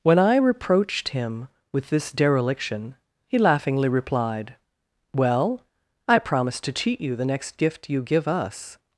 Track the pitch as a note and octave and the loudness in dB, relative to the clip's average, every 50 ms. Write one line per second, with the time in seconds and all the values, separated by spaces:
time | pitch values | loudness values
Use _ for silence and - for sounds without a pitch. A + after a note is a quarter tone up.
0 | _ E3 E3 F3+ F#3 G#3 B3 C4+ C4 B3+ A#3+ - - - F#3 F#3 G#3 - - - | _ 6 6 6 6 4 4 4 4 2 0 0 0 2 2 2 2 0 -4 -8
1 | - - - C3 A#2+ A2+ A2+ A2+ B2 - _ _ _ _ - C#3 C3 - D3+ D3+ | -8 -6 -4 -4 -4 -4 -6 -8 -10 -12 _ _ _ _ -6 -6 -2 0 -2 -2
2 | - - - - D3 D3 C#3+ C3 A#2+ B2 C#3 - - - A2+ G#2+ G#2+ A#2 C3+ _ | -2 -4 -2 0 2 4 4 2 2 0 -4 -4 -6 -8 -6 -8 -8 -12 -14 _
3 | _ _ _ _ _ _ - A#3+ A3 F3 D3+ C#3+ - C#3+ C3+ C3+ C3+ C3 B2 C3 | _ _ _ _ _ _ 0 4 4 4 4 4 2 0 0 2 2 2 0 0
4 | B2+ - C#3 B2 A#2 A2+ A2 G#2+ G#2+ - - _ _ _ _ _ _ _ _ _ | 0 0 -2 -2 0 -2 -4 -6 -8 -12 -16 _ _ _ _ _ _ _ _ _
5 | _ _ - C3 C3 B2 A#2+ B2 D3+ G#3+ B3+ B3 _ _ _ _ _ _ _ _ | _ _ -2 0 2 2 2 2 0 0 -2 -6 _ _ _ _ _ _ _ _
6 | _ - A#3+ A3+ - - D3+ C3 B2 B2 A#2+ - - C#3+ C3 - - A3+ B3 - | _ 2 2 2 2 0 -2 0 0 -2 -4 -6 -8 -8 -8 -4 -4 -4 -4 -4
7 | D#3+ C3+ B2 A2 B2+ C3 C3+ C#3 - - _ - D#3 D#3 D#3+ - - - C#3+ C3+ | -6 -6 -4 -4 -2 -4 -4 -4 -6 -12 _ -2 -2 -2 -2 -6 -8 -4 -4 -4
8 | B2+ - D3+ D#3+ D3 D3+ E3+ F3+ A2+ F#2 - - - - - _ _ _ _ | -2 0 -2 0 0 0 -4 -2 -4 -6 -8 -14 -18 -18 -20 _ _ _ _